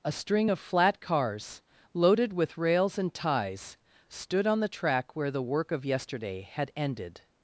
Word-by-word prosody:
A 150 - -1
string 210 +7 +1
of 195 - +2
flat 185 +2 +3
cars, 125 -11 -2 0.3
loaded 200 +7 +5
with 170 -4 -1
rails 175 +4 +2
and 185 -4 -1
ties, 105 - -3 0.3
stood 195 +3 -2
on 215 0 +3
the 210 -2 -2
track 130 -7 -1
where 145 -3 -2
the 140 -1 -3
work 150 +7 -2
of 145 -4 -3
yesterday 130 -7 -4
had 140 +8 -6
ended. 135 - -5
155 Hz, 170 wpm, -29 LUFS, 130-185 Hz, 0.3 s, loaded